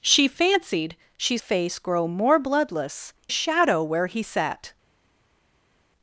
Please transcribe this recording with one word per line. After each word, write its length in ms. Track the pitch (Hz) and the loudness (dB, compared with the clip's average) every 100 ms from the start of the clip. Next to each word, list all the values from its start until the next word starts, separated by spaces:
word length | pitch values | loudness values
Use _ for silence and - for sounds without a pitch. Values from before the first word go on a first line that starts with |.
She 240 | - - 277 | 2 4 2
fancied 680 | - 349 392 - 180 160 - _ | 2 2 2 0 -4 -4 -10 _
she 220 | _ - 240 | _ -4 -4
face 400 | - 185 175 - | -2 -2 -2 -6
grow 300 | - 175 170 | -2 -2 0
more 320 | 175 233 311 | 0 2 2
bloodless, 760 | 269 285 302 160 143 - - _ - | 2 0 0 -4 -6 -10 -18 _ -8
shadow 540 | - - 320 311 170 | -4 0 2 4 2
where 220 | 156 160 185 | 0 0 0
he 160 | 226 | -4
sat. 500 | 214 190 151 - - _ _ _ _ _ _ _ _ _ _ _ _ _ | -4 -2 -2 -6 -14 _ _ _ _ _ _ _ _ _ _ _ _ _